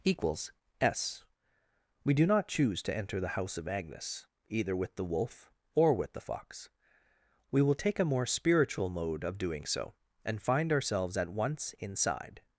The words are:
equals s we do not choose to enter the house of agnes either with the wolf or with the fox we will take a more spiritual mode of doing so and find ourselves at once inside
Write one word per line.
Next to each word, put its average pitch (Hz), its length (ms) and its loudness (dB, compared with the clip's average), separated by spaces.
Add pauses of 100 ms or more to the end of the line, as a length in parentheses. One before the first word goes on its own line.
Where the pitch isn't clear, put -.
equals 82 480 0 (280)
s - 460 -2 (760)
we 143 120 4
do 147 100 6
not 202 240 4
choose 110 360 0
to - 140 -2
enter 98 220 -4
the 90 160 -2
house 92 220 -4
of 80 100 -6
agnes - 580 -8 (220)
either 98 260 0
with 92 220 -2
the 95 80 -4
wolf 87 480 -4 (240)
or 156 160 6
with 92 220 -2
the - 80 -8
fox - 480 -10 (840)
we 139 100 6
will 143 120 4
take 208 260 -2
a 180 60 4
more 127 200 2
spiritual 147 600 2
mode 85 380 -2
of 95 120 -4
doing 82 280 -4
so - 280 -6 (300)
and 110 180 -4
find 156 300 2
ourselves 98 460 0
at 87 100 0
once 107 520 -4
inside - 640 -4 (160)